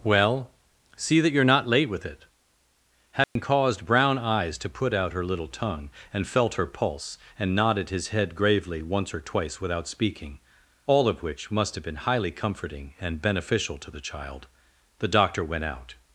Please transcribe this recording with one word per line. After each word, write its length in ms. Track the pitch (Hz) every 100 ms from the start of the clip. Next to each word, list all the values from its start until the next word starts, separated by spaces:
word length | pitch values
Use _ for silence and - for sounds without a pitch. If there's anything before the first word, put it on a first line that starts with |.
"Well, 460 | 110 104 104 131 120 _ _ _ _ -
see 240 | - 160
that 100 | 160
you're 200 | 143 131
not 160 | 135 123
late 200 | 123 147
with 200 | 92 -
it." 180 | 71 - _ _ _ _ _ _ _ _
Having 300 | - 139 -
caused 440 | - 139 135 107
Brown 320 | 82 120 139 135
eyes 400 | 117 110 85 90
to 200 | 101 -
put 180 | 131
out 180 | 101 92
her 100 | 87
little 240 | 90 90 80
tongue, 440 | - 117 80 71 - -
and 160 | 101 92
felt 280 | 131 113
her 100 | -
pulse, 540 | 87 - 101 71 - - - -
and 180 | 98
nodded 360 | 95 110 101 87
his 160 | 92 82
head 260 | 107 98
gravely 480 | 82 104 101 90 82
once 320 | 80 98 95
or 80 | 82
twice 400 | - 104 80 -
without 260 | 92 85 82
speaking, 520 | - 107 - 76 71 _ _ _ _ -
all 200 | 139 120
of 140 | -
which 300 | 82 76 -
must 240 | 107 104
have 80 | -
been 260 | 82 78 -
highly 220 | 123 92
comforting 640 | - 107 95 80 71 69 -
and 220 | 90 82
beneficial 560 | 107 95 - 113 - 73
to 140 | -
the 100 | 76
child, 460 | - 73 69 65 - _ _ _ _ _
the 100 | 104
doctor 360 | 107 98 -
went 220 | 80 80
out. 280 | 78 67 - - _